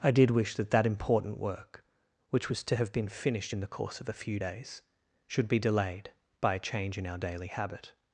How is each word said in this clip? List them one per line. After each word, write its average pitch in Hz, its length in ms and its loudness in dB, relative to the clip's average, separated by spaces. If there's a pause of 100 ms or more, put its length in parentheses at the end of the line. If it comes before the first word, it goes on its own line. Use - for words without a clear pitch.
I 143 80 6
did 127 200 8
wish 117 240 2
that 104 160 0
that 113 140 6
important 107 520 2
work, - 480 -8 (460)
which - 180 0
was - 140 -4
to - 120 0
have 113 200 0
been 107 160 -2
finished - 440 -4
in 107 80 -4
the 95 80 -4
course - 320 -8
of 127 80 -8
a - 60 -6
few 104 260 -4
days, 98 440 -8 (460)
should 117 220 0
be 117 100 4
delayed 101 520 0 (300)
by 101 140 2
a 95 40 -4
change 98 380 -4
in 95 100 -6
our 90 100 -6
daily 90 300 -6
habit. - 460 -8 (220)